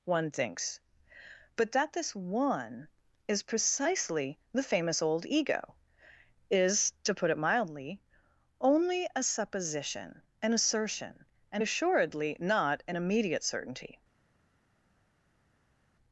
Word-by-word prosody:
ONE 165 -3 0
thinks; - - -3 0.8
but 230 -1 0
that 280 +3 +2
this 335 -8 -3
"one" 205 +9 -2 0.4
is 210 -1 0
precisely 215 - +1
the 265 +3 0
famous 170 - +1
old 160 0 0
"ego," 300 0 0 0.7
is, 190 +1 +5
to 210 - +2
put 175 -2 0
it 160 - +2
mildly, 160 - -1 0.6
only 340 +6 +3
a 260 - 0
supposition, 190 - -3 0.2
an 220 +1 +2
assertion, 215 -1 +1 0.3
and 210 +2 -1
assuredly 215 - +1
not 170 -6 +2
an 175 - -4
"immediate 195 +5 0
certainty." - - -5
205 Hz, 105 wpm, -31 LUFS, 165-260 Hz, 0.8 s, is